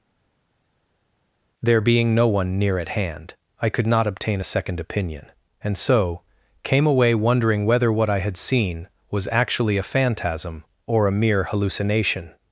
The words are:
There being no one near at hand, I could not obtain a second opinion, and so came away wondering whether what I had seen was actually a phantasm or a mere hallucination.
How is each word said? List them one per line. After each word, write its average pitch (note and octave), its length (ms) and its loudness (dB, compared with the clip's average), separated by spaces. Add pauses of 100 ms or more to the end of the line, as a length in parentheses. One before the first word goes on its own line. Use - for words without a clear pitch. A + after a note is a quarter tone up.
(1600)
There A#2 180 4
being A#2 340 2
no A#2+ 140 4
one F#2+ 300 0
near G2 200 0
at E2+ 100 -6
hand, E2 460 -6 (260)
I A2+ 100 0
could G#2+ 160 -2
not A2+ 200 2
obtain G2+ 340 -2
a F#2 100 -2
second F#2 320 -2
opinion, E2 460 -6 (360)
and G#2 140 -2
so F#2+ 440 0 (420)
came C#3+ 240 2
away B2+ 280 4
wondering A2 500 2
whether A#2 280 2
what G#2+ 160 0
I G2+ 100 0
had F#2 180 -4
seen F2+ 520 -2 (220)
was G2+ 200 -2
actually A2+ 460 0
a G2 60 0
phantasm F2 840 -2 (240)
or A2 200 2
a G2 40 2
mere G2+ 340 2
hallucination. G2+ 880 -2 (200)